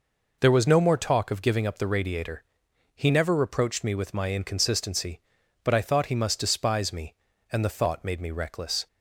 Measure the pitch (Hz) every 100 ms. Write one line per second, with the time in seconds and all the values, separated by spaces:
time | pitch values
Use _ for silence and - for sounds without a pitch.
0 | _ _ _ _ 131 127 117 160 175 160
1 | - 127 - 101 120 110 107 - 98 101
2 | 92 87 80 80 _ _ _ _ _ _
3 | 143 143 165 165 127 - 120 - 113 98
4 | 95 101 95 98 95 98 - 107 - 90
5 | 90 85 _ _ _ _ - 113 - 143
6 | 143 123 110 - - - 113 107 98 85
7 | 76 _ _ _ _ 117 107 - 92 80
8 | 98 87 85 82 80 - 82 - - _